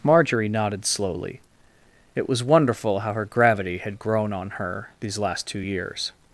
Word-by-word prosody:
Marjorie 140 -8 +5
nodded 105 -1 -1
slowly. 90 -3 -2 0.7
(It - - -2
was 125 -2 0
wonderful 120 -9 +4
how 105 -2 -3
her 110 0 -3
gravity 105 -5 +3
had 100 +1 -8
grown 110 -1 0
on 95 0 -6
her 90 +3 -6
these 105 -3 -5
last 105 - -2
two 100 - -6
years.) 95 -2 -4
105 Hz, 160 wpm, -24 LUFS, 100-115 Hz, 0.7 s, Marjorie